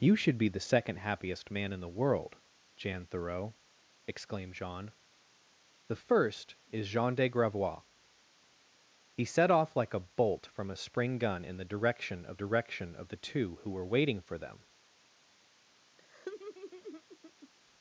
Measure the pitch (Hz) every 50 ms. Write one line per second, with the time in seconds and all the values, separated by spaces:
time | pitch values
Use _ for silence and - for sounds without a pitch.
0 | 120 156 214 - - 165 131 113 110 107 87 98 - - 131 120 - - 92 82
1 | 95 107 101 - - 92 87 - - - 104 101 101 98 98 92 90 85 85 101
2 | 131 143 117 82 - - - - _ _ _ _ _ _ _ - - 104 95 92
3 | 90 - - 90 85 87 87 90 98 110 110 _ _ _ _ _ _ _ _ _
4 | _ - 101 - - - 113 101 95 92 90 - 95 90 90 90 98 107 - _
5 | _ _ _ _ _ _ _ _ _ _ _ _ _ _ _ _ _ - 113 -
6 | - - 247 214 139 - - - - - - _ _ _ - 110 104 98 101 117
7 | 120 123 127 127 131 127 123 120 117 110 101 101 98 87 80 80 - _ _ _
8 | _ _ _ _ _ _ _ _ _ _ _ _ _ _ _ _ _ _ _ _
9 | _ _ _ - 120 - - 160 170 180 180 160 160 - - 139 113 - - 98
10 | 92 - _ - 120 107 90 - - - _ - 101 95 92 - - - - 123
11 | 120 123 127 117 120 110 95 87 85 - 92 92 95 90 104 101 113 117 120 -
12 | - - 98 87 87 - 92 - 101 101 110 113 - - - - 95 85 85 -
13 | 92 - - 90 - - - 147 117 90 85 - - 104 95 95 90 90 113 135
14 | 156 143 113 98 - - 90 80 78 67 55 - - _ _ _ _ _ _ _
15 | _ _ _ _ _ _ _ _ _ _ _ _ _ _ _ _ _ _ _ -
16 | _ _ - - - 370 403 - 381 415 - 370 392 349 359 370 - 427 302 320
17 | _ _ 359 _ - 320 _ _ 294 _ _ _ _ _ _ _